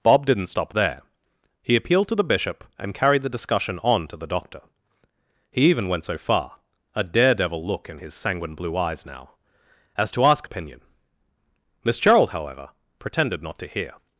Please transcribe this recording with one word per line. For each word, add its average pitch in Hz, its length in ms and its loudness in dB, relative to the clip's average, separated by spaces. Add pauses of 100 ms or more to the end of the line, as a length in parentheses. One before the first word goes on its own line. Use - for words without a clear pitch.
Bob 135 220 6
didn't 104 220 2
stop - 260 -4
there. 82 300 0 (580)
He 120 140 2
appealed 180 320 0
to 233 80 -4
the 202 80 0
bishop 101 400 -2 (160)
and 101 140 -8
carried 139 280 2
the 135 80 -4
discussion 107 540 -4
on 104 240 2
to 85 100 -14
the 80 100 -10
doctor. 87 340 -6 (880)
He 127 120 0
even 131 260 2
went 87 160 -2
so 85 120 -4
far, 82 360 -2 (420)
a 107 80 -2
daredevil 92 640 2
look 92 240 -4
in 78 100 -16
his 80 140 -14
sanguine 85 420 -6
blue 85 220 -4
eyes 82 280 -2
now, 67 260 -16 (680)
as 107 140 0
to 123 120 0
ask 147 240 4
Opinion. 73 360 -12 (1040)
Miss 117 160 0
Gerald, 202 300 6
however, 69 400 -8 (280)
pretended 98 460 -2
not 78 160 -10
to - 80 -10
hear. 82 260 -6 (260)